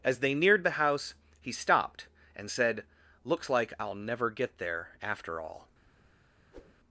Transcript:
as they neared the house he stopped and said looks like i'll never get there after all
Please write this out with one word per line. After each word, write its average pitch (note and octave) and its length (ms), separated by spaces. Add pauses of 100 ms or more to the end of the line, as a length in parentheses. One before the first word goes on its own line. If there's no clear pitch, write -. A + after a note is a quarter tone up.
as B2+ 160
they C#3 140
neared F3+ 300
the D3+ 180
house C#3+ 320 (260)
he - 120
stopped - 560 (280)
and G#2 140
said A2+ 380 (400)
looks B2 240
like A#2+ 300
i'll G#2 160
never A2+ 340
get A#2+ 300
there E2+ 420
after G2 400
all D#2+ 280 (1200)